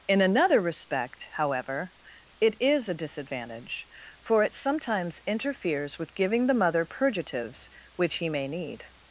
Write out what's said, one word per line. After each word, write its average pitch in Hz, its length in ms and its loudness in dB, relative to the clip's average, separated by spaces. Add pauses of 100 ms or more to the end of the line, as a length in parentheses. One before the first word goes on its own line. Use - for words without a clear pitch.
In 196 140 4
another 247 380 6
respect, 156 720 -2
however, 139 600 -2 (500)
it 214 180 4
is 262 300 2
a 185 40 -2
disadvantage, 131 920 -8 (320)
for 214 240 2
it - 100 0
sometimes 226 720 0
interferes 175 720 -2
with 165 160 -8
giving 220 320 2
the 269 60 4
mother 170 320 4
purgatives, 151 840 -2 (260)
which 175 200 0
he 170 140 -4
may 143 180 -2
need. 139 380 -8 (240)